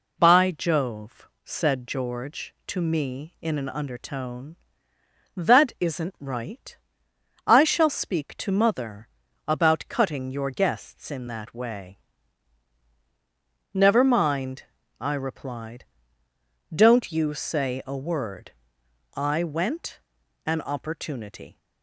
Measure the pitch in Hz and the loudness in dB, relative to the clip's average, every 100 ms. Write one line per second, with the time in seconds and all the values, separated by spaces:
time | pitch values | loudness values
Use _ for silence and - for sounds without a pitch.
0 | _ _ 170 180 185 160 175 156 127 107 | _ _ 6 6 4 -2 0 0 0 -6
1 | 110 _ - _ - - 156 131 123 135 | -12 _ -20 _ -16 -2 0 0 -4 -4
2 | 123 120 135 - - _ - 180 165 160 | -4 -4 -8 -10 -14 _ -8 -4 0 0
3 | 135 127 156 _ 165 151 135 147 143 123 | -2 -6 -12 _ -4 -2 -4 -6 -6 -8
4 | - 139 127 123 139 165 _ _ _ _ | -8 -6 -6 -8 -12 -16 _ _ _ _
5 | _ _ _ - 165 254 294 - 175 - | _ _ _ -4 6 6 6 0 -4 -2
6 | 170 _ 139 123 123 240 - - _ _ | -6 _ -6 -6 -6 -12 -18 -20 _ _
7 | _ _ _ _ - 226 - - 254 - | _ _ _ _ 6 6 6 4 2 2
8 | - 170 - - - 190 226 180 113 104 | -4 -4 -4 -8 -2 2 2 0 -8 -10
9 | - _ _ _ - 156 160 160 - - | -16 _ _ _ -4 2 2 2 -2 0
10 | 208 147 131 135 139 131 190 110 - _ | 0 0 -4 -4 -4 0 0 0 -10 _
11 | - 135 120 113 107 117 123 104 92 101 | -10 -8 -6 -8 -10 -8 -6 -6 -10 -18
12 | _ _ _ _ _ _ _ _ _ _ | _ _ _ _ _ _ _ _ _ _
13 | _ _ _ _ _ _ _ 190 196 220 | _ _ _ _ _ _ _ 2 4 6
14 | 269 240 156 139 131 131 - _ _ _ | 4 4 2 0 -4 -10 -14 _ _ _
15 | 127 147 135 - 135 120 113 120 - _ | -4 -4 -6 -8 -8 -8 -10 -14 -20 _
16 | _ _ _ _ _ _ _ 160 226 240 | _ _ _ _ _ _ _ 6 8 8
17 | - 160 156 147 - 151 131 127 - 139 | 2 -2 -2 -4 -4 -2 -2 -4 -6 -8
18 | 147 160 113 92 - _ _ _ _ _ | -4 -4 -4 -8 -16 _ _ _ _ _
19 | _ - 147 151 170 151 190 339 - - | _ -4 -2 -2 -2 -2 -4 -4 -10 -16
20 | _ _ _ _ - 160 - 143 151 165 | _ _ _ _ -4 -4 -4 -6 -6 -8
21 | - 131 104 - 76 _ _ _ | -8 -8 -10 -14 -18 _ _ _